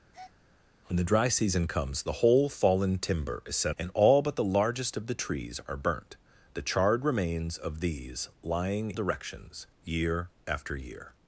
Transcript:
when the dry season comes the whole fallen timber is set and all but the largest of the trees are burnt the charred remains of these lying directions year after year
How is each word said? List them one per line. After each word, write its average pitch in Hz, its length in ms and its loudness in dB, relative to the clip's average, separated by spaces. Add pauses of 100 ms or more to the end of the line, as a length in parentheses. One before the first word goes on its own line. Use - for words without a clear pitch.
(880)
when 90 100 -2
the 90 60 2
dry 107 260 4
season 92 380 2
comes 69 360 -2
the - 180 -4
whole 127 260 8
fallen 95 520 2
timber 73 480 -2
is - 100 -4
set - 180 0
and 87 200 -6
all 123 260 8
but 147 140 -4
the 120 80 0
largest 110 520 0
of 107 120 -6
the 92 80 -4
trees 60 520 -6
are 69 100 -6
burnt 73 380 -4 (380)
the - 80 -6
charred 107 420 2
remains 85 540 0
of 80 220 -6
these 67 500 -4 (140)
lying 95 480 -2
directions 90 760 -6 (140)
year 82 480 -2 (180)
after 76 280 -6
year 64 400 -12 (120)